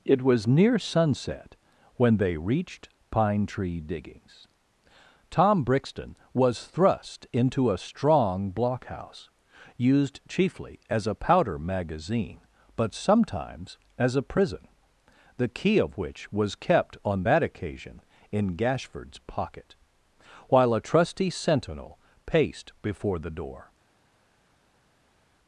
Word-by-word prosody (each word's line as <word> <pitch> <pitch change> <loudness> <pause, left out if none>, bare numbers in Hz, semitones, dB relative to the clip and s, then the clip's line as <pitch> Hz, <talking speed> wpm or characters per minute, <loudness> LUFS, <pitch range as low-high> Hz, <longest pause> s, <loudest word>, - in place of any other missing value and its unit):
It 135 -2 +3
was 125 -4 +3
near 200 - +6
sunset 165 -7 -1 0.4
when 120 -3 +5
they 95 -4 0
reached 125 - -4 0.2
Pine 105 -2 +2
Tree 90 -4 -6
Diggings. 75 - -13 0.8
Tom 195 -6 +4
Brixton 130 +3 -2 0.2
was 125 -1 +2
thrust - - +1
into 130 +1 +2
a - - 0
strong 105 -11 +1
blockhouse, 125 +5 -5 0.5
used 135 +2 +2
chiefly 180 -3 -2
as - - -1
a - - -2
powder 70 - +3
magazine, 90 +4 -5 0.4
but 110 -4 -1
sometimes 210 +2 0 0.2
as 125 +2 +1
a 140 - +3
prison, 195 +9 -2 0.7
the 125 -2 -1
key 195 - +2
of - - -2
which - - -9
was 105 -1 -1
kept - - +1
on 100 -3 -2
that - - +4
occasion 65 - -7 0.3
in 100 -4 -2
Gashford's 125 +2 -4
pocket, - - -9 0.7
while 125 -3 +6
a 110 - 0
trusty 170 +3 +2
sentinel 125 - -3 0.3
paced - - 0
before 105 -3 -3
the 85 +2 -9
door. 80 - -12
120 Hz, 115 wpm, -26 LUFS, 100-140 Hz, 0.8 s, near